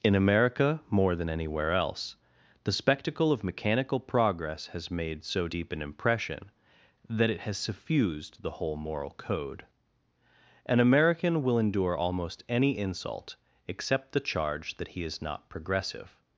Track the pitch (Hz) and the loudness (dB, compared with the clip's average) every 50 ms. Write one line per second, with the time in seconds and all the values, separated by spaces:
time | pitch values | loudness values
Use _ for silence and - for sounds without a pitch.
0 | - 107 101 98 98 98 101 107 120 123 123 - 139 143 156 156 - - 101 101 | 6 6 6 8 8 6 8 6 6 4 4 2 2 2 2 -2 -4 0 2 4
1 | 95 92 87 85 85 82 80 80 80 78 78 76 76 78 90 95 82 - - - | 4 4 2 0 -2 -4 -2 -4 -4 -4 -4 -2 0 0 2 0 0 0 -4 -8
2 | - - - _ _ _ _ _ _ _ _ _ _ 107 101 - - - 139 - | -12 -12 -14 _ _ _ _ _ _ _ _ _ _ -2 -2 2 2 2 0 2
3 | - 156 151 - 165 156 147 110 - 90 - - - 107 110 127 131 - 139 127 | -2 -8 -2 0 2 2 2 0 -2 -6 -6 -2 0 0 0 0 0 0 -4 -4
4 | - - - 123 113 104 90 85 82 78 78 - - - - 87 85 - 90 85 | -4 -2 0 2 2 2 0 -2 -6 -6 -6 -8 -10 -10 -10 -10 -8 -6 -4 -4
5 | 82 80 80 76 - - - 95 87 85 85 87 82 - - 78 73 73 76 - | -4 -4 -6 -8 -8 -4 -2 -2 -2 -2 -4 -6 -6 -6 -6 -6 -6 -8 -10 -2
6 | - 120 117 113 - - 76 - - 101 _ _ _ _ _ _ _ _ _ _ | 0 0 0 0 -2 -8 -8 -10 -12 -18 _ _ _ _ _ _ _ _ _ _
7 | _ - 113 107 113 110 104 85 - 110 98 - - - 98 - _ - 160 151 | _ -6 0 0 2 2 0 -4 -4 -6 -6 -4 -6 -6 -8 -8 _ 0 2 2
8 | 117 90 78 76 76 - - - - 82 - - 90 80 76 76 76 78 78 73 | 2 2 0 -4 -10 -14 -18 -8 -8 -8 -6 -4 -4 -4 -4 -4 -6 -6 -4 -6
9 | 71 67 - - - - 104 80 71 69 67 - - _ _ _ _ _ _ _ | -6 -8 -10 -12 -6 -4 -4 -4 -4 -6 -10 -12 -16 _ _ _ _ _ _ _
10 | _ _ _ _ _ _ _ _ _ _ _ _ _ - 123 120 120 123 127 143 | _ _ _ _ _ _ _ _ _ _ _ _ _ 2 4 6 6 8 8 6
11 | 156 170 170 165 - 175 170 160 131 127 120 117 110 104 95 101 92 90 87 73 | 6 4 2 2 0 0 0 2 2 2 2 4 2 2 2 2 2 2 2 0
12 | 87 90 90 90 85 85 - - - - 120 120 135 139 135 - 101 95 90 - | 0 0 0 -2 -4 -4 -6 -12 -8 -2 0 2 2 2 2 0 -2 -2 -4 -4
13 | - - 55 - - - - _ _ _ _ _ _ - - - - - 135 131 | -6 -8 -8 -8 -10 -14 -20 _ _ _ _ _ _ -10 -10 -8 -2 -2 -2 -2
14 | - _ - 143 - - - 87 78 76 73 73 73 - - - 85 - - 87 | -2 _ -4 -2 -2 -2 -2 -2 -2 -2 -4 -4 -8 -12 -10 -10 -10 -8 -6 -6
15 | 85 80 76 - 80 78 73 - _ _ - 82 80 92 95 95 92 - - 58 | -6 -6 -6 -6 -6 -8 -8 -8 _ _ -12 -10 -4 -2 -2 -2 -2 -4 -10 -12
16 | - - _ _ _ _ _ | -14 -16 _ _ _ _ _